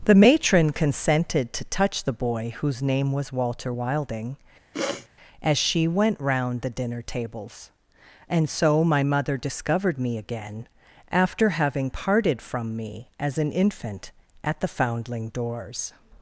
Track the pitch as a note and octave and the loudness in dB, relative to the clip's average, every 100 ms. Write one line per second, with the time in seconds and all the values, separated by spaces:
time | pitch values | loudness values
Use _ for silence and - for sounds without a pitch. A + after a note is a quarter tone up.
0 | - G3 G#3 D4+ - F3+ D#3 - D3+ - | 8 10 10 8 4 4 4 2 0 0
1 | - D3+ E3+ D#3 A#2+ - - - G3 - | 2 2 2 -2 -2 -6 -8 0 0 0
2 | - A2+ A#2+ A#2 A#2 A2+ D3 B2 C#3 C3+ | -4 -2 -2 -2 -6 -4 -4 0 0 0
3 | C#3 C#3 C#3 B2+ B2 A#2+ B2+ A#2+ B2 D3 | 0 -2 -4 -2 -2 -4 -6 -4 -2 -2
4 | C#3 A2 A2+ C3+ - - _ - - - | -4 -6 -8 -10 -16 -20 _ -6 -6 -6
5 | - _ - - D#3 D3 - E3+ E3 F3 | -12 _ -20 -6 -2 0 0 2 2 2
6 | A3 G3 C#3 C3 B2 B2 B2+ A#2 A#2+ A#2+ | 0 0 0 0 0 -2 -6 -4 -6 -6
7 | - B2+ A#2 A#2 G#2 - - _ _ _ | -6 -6 -6 -8 -12 -16 -20 _ _ _
8 | - - _ E3+ D#3 - D#3+ D3+ E3+ D3 | -20 -20 _ 0 0 2 4 4 4 2
9 | C#3+ C#3+ C#3+ C3+ C#3+ - - F3 G3 C3 | 2 0 0 -4 -4 -6 -2 0 0 -2
10 | B2 A#2 G#2 A2+ G#2 G#2+ A#2 _ _ - | -4 -4 -8 -10 -8 -12 -14 _ _ -20
11 | - F3+ F#3 - A3 D#3+ D3 C#3+ C3+ - | -4 0 0 2 0 2 0 0 -4 -4
12 | - G#3 G3+ B2 - B2 A2+ A2+ A2 G#2 | 0 2 2 0 -4 -6 -4 -6 -8 -10
13 | A#2 - C#3+ C#3+ D3+ D#3+ G3+ - A2+ G2 | -14 -6 -4 0 0 2 2 0 -8 -10
14 | - - _ - - - C#3 - B2 A#2 | -14 -20 _ -8 -6 -4 -4 -2 -2 -2
15 | A2+ A#2+ A2+ B2+ A#2 A#2 G2 A#2 - - | -4 -6 -6 -6 -6 -6 -10 -10 -12 -14
16 | _ - | _ -20